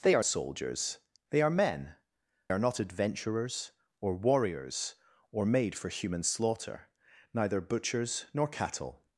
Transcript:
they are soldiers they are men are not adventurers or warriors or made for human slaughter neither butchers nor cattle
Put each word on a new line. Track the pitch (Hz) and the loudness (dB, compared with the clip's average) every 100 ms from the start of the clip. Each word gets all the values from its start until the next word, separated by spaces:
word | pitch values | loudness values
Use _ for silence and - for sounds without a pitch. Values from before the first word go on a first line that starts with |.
they | 190 | 6
are | 143 | 6
soldiers | 104 - 67 69 65 62 - - _ _ _ | 4 0 -2 -4 -6 -4 -6 -8 _ _ _
they | 147 | 2
are | 151 | 4
men | 175 190 76 69 - _ _ _ _ _ | 4 2 0 -8 -14 _ _ _ _ _
are | 95 | 2
not | 120 - | 2 2
adventurers | 104 90 101 - 113 113 123 - - _ _ _ | -4 0 0 0 -2 -2 -4 -6 -10 _ _ _
or | 101 | -2
warriors | 92 113 135 104 76 67 - - - _ _ _ | 2 4 4 2 -2 -8 -8 -8 -10 _ _ _
or | 104 | 0
made | 104 131 107 | 2 4 2
for | - 90 | -2 -8
human | - 101 87 | -4 -4 -2
slaughter | 85 - 113 113 - - - _ _ - _ | -2 0 0 0 -6 -12 -16 _ _ -20 _
neither | 117 104 101 | -2 0 0
butchers | 87 117 - 120 120 - - | 0 -2 0 -2 -2 -6 -6
nor | 147 147 | -2 -2
cattle | - 95 - 67 - _ | -2 -4 -4 -10 -12 _